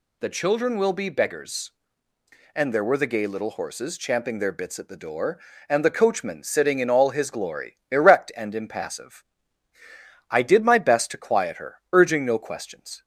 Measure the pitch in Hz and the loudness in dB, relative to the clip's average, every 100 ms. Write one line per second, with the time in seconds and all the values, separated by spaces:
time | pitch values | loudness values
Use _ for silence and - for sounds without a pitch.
0 | _ _ 107 - 175 226 247 220 196 185 | _ _ -10 -4 -2 0 -2 -2 -2 -2
1 | 196 127 104 80 67 - - _ _ _ | -4 -2 -2 -4 -12 -12 -12 _ _ _
2 | _ _ _ _ _ 156 143 110 104 139 | _ _ _ _ _ -4 -2 0 0 0
3 | 139 113 104 98 107 - 80 - 135 - | 0 -2 -2 -4 -8 -6 -10 -8 -10 -10
4 | - 120 123 110 101 87 90 - 87 85 | -4 -4 -2 -4 -4 -4 -10 -10 -14 -14
5 | 80 78 123 180 - - - 147 156 - | -12 -6 -6 -6 -18 -20 -4 0 0 4
6 | 226 214 110 78 - 151 147 135 123 123 | 2 2 -10 -10 -4 0 0 0 2 4
7 | 135 131 135 117 90 76 60 _ _ 135 | 4 0 -6 -4 -6 -6 -12 _ _ 4
8 | 180 170 - - 107 107 110 101 - - | 8 6 4 -10 -8 -8 -8 -8 -8 -10
9 | 64 - _ _ _ _ _ _ - - | -16 -20 _ _ _ _ _ _ -20 -20
10 | - - _ 120 127 208 226 240 151 117 | -20 -20 _ 0 4 4 6 4 4 2
11 | - - - 107 90 82 69 - _ 185 | 2 -10 -2 0 0 -6 -14 -16 _ 6
12 | 170 151 127 113 - - - - - - | 6 4 0 -2 -4 -12 -12 -18 -18 -18